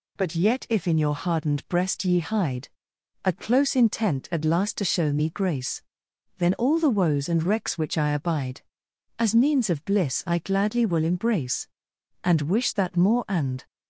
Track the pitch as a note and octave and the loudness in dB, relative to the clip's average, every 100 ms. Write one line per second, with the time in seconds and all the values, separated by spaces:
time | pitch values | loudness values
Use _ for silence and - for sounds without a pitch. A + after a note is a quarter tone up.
0 | _ - F3+ E3 G3 B3+ - F3+ - D#3+ | _ -6 -4 0 0 0 -2 -2 0 0
1 | D3+ D3 F3+ E3 D3+ D3 _ E3+ F#3 - | 0 -2 -2 -2 0 -2 _ -2 -2 -4
2 | F#3 F3+ D#3 A3 D#3 B2+ - _ _ _ | 0 0 0 -2 -2 -4 -10 _ _ _
3 | _ _ F#3+ - - B3+ C#4+ C4 A3+ - | _ _ -4 -4 0 2 2 2 2 2
4 | G#3+ C3+ - D#3+ D#3 E3+ G3+ - F#3+ - | -2 -2 -4 -2 0 0 -2 -4 -4 0
5 | D#3 D3 D#3 - F#3+ C#3 C3 - _ _ | 0 0 -2 -2 -2 -2 -6 -12 _ _
6 | _ _ _ _ F3 - B3+ D#4+ D#4 G3+ | _ _ _ _ 0 2 0 2 2 2
7 | E3+ C#3+ C#3 E3+ E3+ A3 - - D3+ D#3+ | 2 2 0 0 2 -2 -2 -4 -2 0
8 | D3 D3 F3 D#3 C3 B2+ _ _ _ _ | 0 0 -2 -2 -4 -8 _ _ _ _
9 | _ - A3+ A3 C#4+ C#4+ A3+ D#3 - G3+ | _ -4 2 4 4 2 0 -2 0 0
10 | D3 - - E3+ - G3 G#3 A#3+ A3+ E3+ | 0 -4 -2 -2 0 0 0 0 0 2
11 | D#3+ F3+ A#3 G3+ B2+ - - _ _ _ | 0 0 0 0 -2 -8 -10 _ _ _
12 | _ _ F#3 D#3+ D3 G#3 - - F#3 F3 | _ _ 0 2 2 0 0 -2 0 2
13 | F#3 A#3+ - F#3+ C3+ B2+ - _ | 2 2 0 -2 -2 -4 -10 _